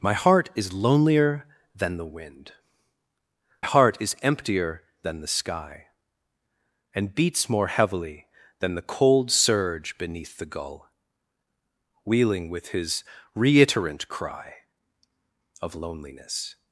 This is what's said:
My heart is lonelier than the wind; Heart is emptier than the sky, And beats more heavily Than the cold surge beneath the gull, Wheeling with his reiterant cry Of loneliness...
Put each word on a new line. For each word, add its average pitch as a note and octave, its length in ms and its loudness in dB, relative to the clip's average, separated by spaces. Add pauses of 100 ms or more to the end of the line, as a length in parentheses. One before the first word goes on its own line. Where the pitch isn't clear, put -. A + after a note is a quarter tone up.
My G2+ 100 2
heart F3+ 420 4
is F#2+ 180 -4
lonelier D3 720 4 (300)
than F2+ 220 -4
the E2 140 -10
wind; D2 420 -18 (1080)
Heart B2+ 360 4
is G#2+ 240 -4
emptier F#2 600 -2 (200)
than D#2+ 160 -8
the D#2 80 -12
sky, D2+ 600 -8 (1080)
And G2+ 180 -4
beats - 360 0
more G#2 180 0
heavily F2 600 -2 (340)
Than F#2 140 -2
the E2+ 140 -8
cold C3+ 400 4
surge F#2 680 -2
beneath E2+ 400 -10
the E2 80 -10
gull, C#2+ 440 -14 (1160)
Wheeling G#2 440 0
with F2 200 -10
his E2+ 340 -6 (320)
reiterant A#2 720 4
cry - 520 -12 (1000)
Of E2+ 140 -10
loneliness... D#2 800 -12 (160)